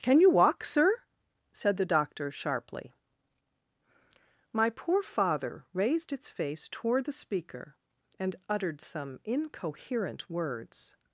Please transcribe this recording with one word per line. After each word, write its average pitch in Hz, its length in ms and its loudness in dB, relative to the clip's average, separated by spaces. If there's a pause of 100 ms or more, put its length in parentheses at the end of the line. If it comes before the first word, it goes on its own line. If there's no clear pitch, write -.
"Can 269 180 6
you 370 100 10
walk, 220 340 6
sir?" 359 380 2 (500)
said 202 260 -2
the 190 80 0
doctor 151 460 0
sharply. 131 640 -6 (1600)
My 226 180 2
poor 339 320 0
father 151 720 -2
raised 247 380 0
its 269 180 -8
face 156 380 -6
toward 247 380 -2
the 277 80 -6
speaker - 640 -8 (420)
and 190 180 -2 (120)
uttered 185 340 -2
some 139 420 -10
incoherent 220 1040 -4
words. 151 680 -6 (180)